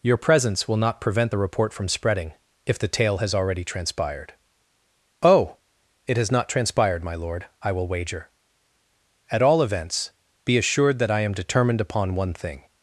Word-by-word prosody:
"Your 120 -1 +4
presence 125 - +3
will 110 - 0
not 115 +1 0
prevent 115 0 0
the 105 - -3
report 100 +3 -1
from 100 -4 -6
spreading, 95 -5 -1 0.3
if - - -1
the - - -1
tale 105 -4 +1
has 105 0 -2
already 95 -2 -1
transpired." 85 -2 -5 0.9
"Oh! - - +6 0.5
it 130 - 0
has 120 -1 0
not 125 -1 +1
transpired, 105 - +1
my 85 -1 -7
lord, 85 +2 -8 0.2
I 100 - -1
will 90 -1 -4
wager. 90 -2 -6 1.0
At - - +1
all 155 +4 +6
events, 100 - -2 0.3
be 125 -1 +4
assured 140 +3 +3
that 115 -3 +1
I 105 - +2
am 105 -1 -1
determined 115 +5 +1
upon 100 -3 -2
one 95 -2 -2
thing." 80 -4 -10
105 Hz, 175 wpm, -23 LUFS, 90-120 Hz, 1.0 s, Oh